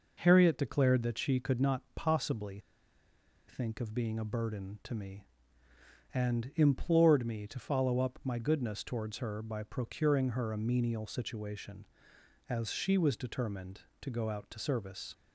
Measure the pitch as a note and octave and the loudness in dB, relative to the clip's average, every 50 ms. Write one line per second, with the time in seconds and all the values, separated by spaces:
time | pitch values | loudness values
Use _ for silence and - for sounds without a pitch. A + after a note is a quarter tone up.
0 | _ _ _ - - F3 F3+ F#3 F3+ E3+ D3 - C#3+ - - C#3+ C3+ C3 B2+ B2 | _ _ _ 2 6 8 8 10 8 6 4 2 -4 -2 2 2 4 6 4 4
1 | A2+ A#2+ A2+ - - - C3 B2+ - - C3 A#2 C3+ C#3 C3+ B2+ _ _ _ - | 2 -2 -4 -2 0 0 0 0 2 0 0 2 2 0 0 -2 _ _ _ -4
2 | - D#3+ D#3+ D3+ - - B2+ A2 G#2 G2+ G2 G2+ _ _ _ _ _ _ _ _ | 0 0 0 0 0 -2 -4 -4 -4 -8 -10 -12 _ _ _ _ _ _ _ _
3 | _ _ _ _ _ _ _ _ _ - - - B2 A2+ A2 - B2 G#2+ A2 B2 | _ _ _ _ _ _ _ _ _ -16 -6 -4 -4 -4 -2 -4 -6 -4 -2 -2
4 | A#2 A2+ A2 A2 A2 G#2+ A2+ A#2 A#2 A2+ G#2+ G2+ F#2+ F#2+ G2+ G#2 _ - B2 G#2+ | -2 -2 -2 -2 -2 -2 -2 -2 -2 -2 -4 -4 -6 -8 -10 -12 _ -6 -6 -6
5 | G2 G2 F#2+ G2+ - _ _ _ _ _ _ _ _ _ - _ - - - _ | -6 -8 -10 -14 -16 _ _ _ _ _ _ _ _ _ -20 _ -20 -20 -20 _
6 | _ _ - C3 B2 B2 A#2+ A#2 A2+ C3+ - - D#3 D3 C3+ - - - E3+ E3 | _ _ -4 -2 0 0 0 -2 -2 -4 2 4 6 6 6 2 2 4 6 8
7 | E3 E3 D3+ C3+ A2+ A#2 A2+ G#2+ G#2 - - A#2+ - - C3+ C3 C3 B2+ B2 B2 | 8 8 6 6 4 -2 -4 -6 -8 -10 -10 -12 -4 -2 0 0 2 2 2 0
8 | C3 B2+ _ - - C3+ A#2+ A#2+ A2+ C#3+ D#3+ D3 B2+ A2 G#2+ - - - B2+ A2+ | 0 -2 _ -6 -6 -6 -6 -2 0 0 0 0 0 -4 -4 -6 -8 -6 -4 -4
9 | G#2+ A2 - - C3 A2 G#2 G#2+ A2 A2 A2 G#2+ A2 _ - C3+ A#2+ - - - | -4 -6 -6 -6 -6 -6 -6 -6 -6 -6 -6 -6 -6 _ -4 -6 -6 -6 -4 0
10 | D#3 D3+ D3 C3+ C3 B2+ G#2+ B2+ A#2+ A2 A2 G#2+ A2 A#2 B2 B2 A#2+ A#2 A2+ A2 | 2 2 4 2 2 0 0 -2 -2 -2 -2 -2 0 0 0 2 0 0 -2 -4
11 | G#2+ - - - - - - G#2+ G#2 G#2 G#2 G2+ - - G2 F#2 G2 _ _ _ | -6 -6 -6 -6 -6 -6 -6 -6 -6 -8 -8 -8 -10 -12 -14 -14 -16 _ _ _
12 | _ - - - - _ _ _ _ - B2 A#2 A2+ - - - - - G3 F#3+ | _ -20 -20 -20 -20 _ _ _ _ -6 -4 -4 -2 -4 -4 -4 0 2 2 4
13 | E3+ D3 B2 - - A#2+ - - B2 G#2+ G2+ F#2+ F#2 F#2 F#2 - - _ _ _ | 4 2 2 0 -6 -6 -4 -4 -4 -4 -4 -6 -8 -10 -12 -14 -20 _ _ _
14 | - C#3 A2+ A#2+ A2 A2 G#2+ G#2 - _ - A2 - - C3+ A#2 G2+ F#2+ F#2+ - | -10 -6 -4 -4 -4 -4 -4 -6 -10 _ -14 -8 -4 -2 -2 -2 -2 -6 -12 -12
15 | - - - _ _ _ | -14 -14 -16 _ _ _